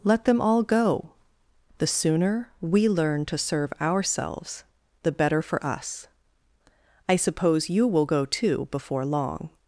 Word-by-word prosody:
Let 220 +2 +3
them 245 -1 +4
all 225 +2 +4
go; 225 +1 +1 0.7
the - - -1
sooner 185 +9 +1
we 200 +6 +3
learn 155 -6 0
to 155 - -4
serve 145 -1 -1
ourselves 190 - -2 0.4
the 165 - +1
better 155 +1 +1
for - - -4
us. - - -6 1.0
I 185 - +5
suppose 165 -2 +1
you 215 +8 +3
will 155 -10 +3
go 145 -2 0
too 210 - -1
before 135 -1 -4
long." 150 +4 -4
165 Hz, 145 wpm, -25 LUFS, 150-215 Hz, 1.0 s, I